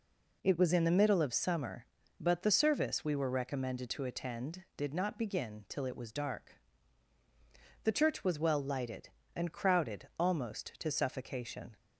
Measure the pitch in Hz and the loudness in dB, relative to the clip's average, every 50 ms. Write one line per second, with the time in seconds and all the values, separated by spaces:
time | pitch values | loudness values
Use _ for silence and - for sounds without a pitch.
0 | _ _ _ _ _ _ _ _ - 185 180 156 180 160 170 175 165 165 175 185 | _ _ _ _ _ _ _ _ 2 2 4 6 4 4 6 4 4 6 6 6
1 | 208 208 202 180 156 127 - - - 185 175 160 135 101 98 113 - _ _ _ | 6 6 6 4 2 2 0 -2 0 0 0 0 -2 -4 -6 -8 -12 _ _ _
2 | _ _ _ _ 151 175 175 175 - 214 - - - 302 294 226 143 117 - - | _ _ _ _ 0 0 0 2 2 2 2 4 4 2 2 2 0 -2 -2 -4
3 | - 151 147 139 139 127 127 131 123 - 147 135 131 131 127 123 127 120 - - | -2 -2 0 0 0 0 0 0 -2 -2 -2 -2 -2 -2 -2 -4 -4 -6 -4 -4
4 | 135 127 123 - - 127 117 117 123 151 170 185 - _ _ - 147 139 139 175 | -4 -4 -4 -6 -6 -6 -6 -4 -6 -6 -8 -10 -16 _ _ -4 -4 -2 -2 -2
5 | 190 208 - - 226 202 196 170 123 110 107 107 104 _ - 147 135 127 127 - | -2 -2 -2 -4 -4 -2 -2 -2 -4 -4 -8 -12 -12 _ -6 -4 -4 -4 -4 -6
6 | 123 113 - 147 147 139 113 - _ - - _ _ _ _ _ _ _ _ _ | -8 -6 -4 -4 -4 -2 -4 -6 _ -18 -20 _ _ _ _ _ _ _ _ _
7 | _ _ _ _ _ _ _ _ - _ - - - - - - _ 220 208 - | _ _ _ _ _ _ _ _ -20 _ -20 -20 -20 -20 -20 -2 _ -2 2 4
8 | 302 311 302 - - 190 165 147 156 160 151 147 139 139 139 131 127 117 104 - | 2 2 2 0 -2 -2 0 2 2 2 2 2 0 -2 -2 -2 -2 -4 -6 -10
9 | - - _ _ _ _ _ - 175 165 - - - 190 185 180 147 120 104 92 | -12 -18 _ _ _ _ _ -4 -4 -4 -6 -2 2 2 4 4 2 0 -6 -8
10 | - - _ - 170 185 180 156 127 110 127 - - - - - - 160 139 - | -10 -14 _ -2 0 0 2 0 -2 -4 -6 -10 -12 -12 -14 -6 -4 -4 -2 0
11 | 147 131 - - - - - 127 120 - - - 104 - 113 _ _ _ _ | -2 -2 -2 -6 -8 -6 -6 -6 -6 -8 -10 -10 -10 -12 -14 _ _ _ _